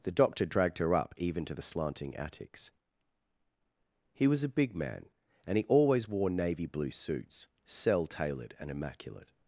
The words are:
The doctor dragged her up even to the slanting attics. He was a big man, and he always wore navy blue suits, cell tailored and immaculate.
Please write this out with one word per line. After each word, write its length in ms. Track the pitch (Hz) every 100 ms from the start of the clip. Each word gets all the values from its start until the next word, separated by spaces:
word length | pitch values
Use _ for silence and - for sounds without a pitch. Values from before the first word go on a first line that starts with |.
The 80 | -
doctor 340 | 90 135 -
dragged 340 | 85 98 90 -
her 160 | 82
up 180 | 87 - -
even 280 | 87 82
to 100 | 78
the 100 | 82
slanting 520 | - 82 78 73 69
attics. 560 | - 76 - - - - _ _ _ _ _ _ _ _ _ _ _ _ _ _
He 140 | _ 139
was 180 | 143
a 40 | 143
big 260 | 151 131
man, 320 | 87 69 50 50 _ _ _ -
and 100 | 104
he 80 |
always 440 | 104 139 147 127 107
wore 220 | 101 95
navy 360 | 90 87 85 80
blue 240 | 76 69
suits, 560 | - - 69 - - - _
cell 420 | - - - 95 78
tailored 480 | - 76 67 58 -
and 120 | 73
immaculate. 600 | 71 71 - - 50 - _